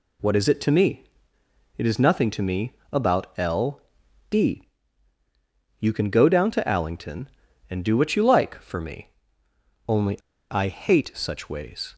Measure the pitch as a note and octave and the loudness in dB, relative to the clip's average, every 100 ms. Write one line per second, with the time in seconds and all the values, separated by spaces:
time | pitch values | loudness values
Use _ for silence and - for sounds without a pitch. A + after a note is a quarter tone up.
0 | _ _ G#2 G#2 G#2 C#3 - D3+ F#3 - | _ _ 0 2 2 2 2 2 2 -2
1 | _ _ _ _ _ _ _ - A#2 G#2+ | _ _ _ _ _ _ _ -4 -2 2
2 | C3+ F3+ A2+ - F#2+ F#2 A#2 _ _ C#3+ | 2 2 -2 0 -2 -2 -4 _ _ -2
3 | G#2+ F#2 - - F2 E2+ B2+ C#3 _ _ | 0 0 -2 -4 -2 0 -2 -6 _ _
4 | _ _ _ G#3+ D3+ - _ _ _ _ | _ _ _ 0 0 -2 _ _ _ _
5 | _ _ _ _ _ _ _ _ A2 G#2+ | _ _ _ _ _ _ _ _ -2 0
6 | G#2 A2 D3+ F3+ G3+ G#3+ - F#2+ D#2+ E2+ | 0 4 6 4 2 -2 -2 -2 -2 -8
7 | - D#2 C#3 _ _ _ _ F#2 F#2 A2+ | -10 -10 -12 _ _ _ _ -4 0 2
8 | D3+ - A3+ A3 - - - F2+ D#2+ - | 2 2 4 2 2 -10 -10 -8 -8 -12
9 | - _ _ _ _ _ _ _ - G#2+ | -18 _ _ _ _ _ _ _ -2 0
10 | G2+ G2+ _ _ _ G2+ G2 - - F3 | 0 -4 _ _ _ -4 -4 -6 2 2
11 | - - - D2+ - D2+ D2 - - | 2 -10 -8 -8 -8 -10 -10 -14 -14